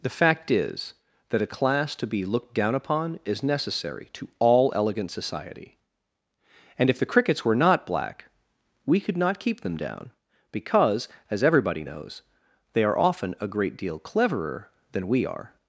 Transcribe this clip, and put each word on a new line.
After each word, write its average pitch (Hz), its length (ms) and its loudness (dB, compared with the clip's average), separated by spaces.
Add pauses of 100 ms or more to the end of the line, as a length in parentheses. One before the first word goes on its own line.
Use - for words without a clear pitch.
The 120 80 -4
fact 160 420 2
is, - 420 -2 (360)
that 107 120 0
a 104 60 0
class 139 480 0
to - 100 -6
be 107 200 -2
looked 104 280 -4
down 110 220 0
upon 160 480 -4
is - 180 -4
necessary 135 720 -4
to - 140 -12 (120)
all 123 360 4
elegant 104 360 -2
society, - 640 -10 (1000)
and 127 120 4
if 127 100 0
the 135 60 2
Crickets - 400 2
were 113 100 4
not 165 300 4
black, 71 400 -4 (600)
we 160 140 4
could 180 180 -2
not 180 220 0
keep 226 220 -4
them 85 160 -4
down, 65 340 -8 (400)
because, 117 560 2 (220)
as 104 140 0
everybody 98 400 4
knows, 76 400 -12 (500)
they 113 100 2
are 107 160 2
often 170 420 0
a 104 80 -6
great 101 280 -2
deal 82 220 -6
cleverer 120 720 -4 (220)
than 92 160 -4
we 117 180 0
are. - 280 -10 (140)